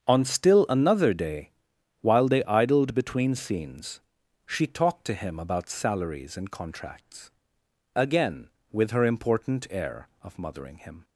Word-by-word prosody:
On 130 +1 +5
still 180 +11 +6
another 155 - +4
day, 75 -4 -7 0.5
while 115 +4 +5
they 130 0 +3
idled 135 +6 +3
between 130 +1 -1
scenes, 80 - -8 0.5
she 160 - -1
talked 170 +2 -1
to 115 - -3
him 95 -5 -8
about 90 +1 -5
salaries 80 -9 -5
and 95 +1 -9
contracts, 85 -4 -14 0.7
again 150 +5 0 0.2
with 110 +1 0
her 120 0 +2
important 115 +2 -1
air - - -8 0.2
of - - -18
mothering 70 +3 -12
him. 80 0 -19
115 Hz, 135 wpm, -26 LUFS, 85-130 Hz, 0.7 s, still